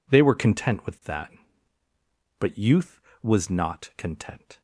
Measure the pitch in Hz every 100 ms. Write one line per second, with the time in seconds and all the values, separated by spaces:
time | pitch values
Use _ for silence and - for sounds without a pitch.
0 | _ 135 143 - 117 104 - 107 - -
1 | - 76 78 _ _ _ _ _ _ _
2 | _ _ _ _ 98 - 107 170 - _
3 | _ _ 110 107 87 90 82 82 - -
4 | 87 80 - - _ -